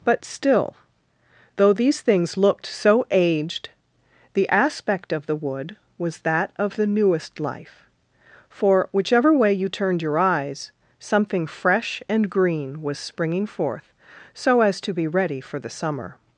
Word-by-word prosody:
But 235 -1 +1
still, 275 -1 +1 0.8
though 200 0 +7
these 275 +8 +1
things 190 -5 +1
looked 200 0 +2
so 215 +4 +3
aged, 170 -3 +1 0.6
the 195 -1 +1
aspect 210 - +1
of 155 -3 -4
the 155 - -1
wood 145 +4 -7 0.2
was 170 -1 -5
that 160 0 0
of 205 -1 -3
the 215 -1 +1
newest 205 -5 0
life; - - -9 0.6
for, 195 -5 +2
whichever 240 - +4
way 225 -9 +5
you 195 0 -1
turned 185 -3 -2
your 155 0 -1
eyes, 145 -7 0 0.3
something 205 -5 0
fresh 185 +8 0
and 215 -1 +1
green 155 -6 -1
was 145 0 -5
springing 175 +4 -3
forth, - - -6 0.4
so 250 -3 +3
as 195 -4 +2
to 200 - -4
be 170 -3 -2
ready 155 -5 -1
for 145 +2 -9
the 115 -3 -10
summer. 150 +3 -7
190 Hz, 150 wpm, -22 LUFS, 160-210 Hz, 0.8 s, though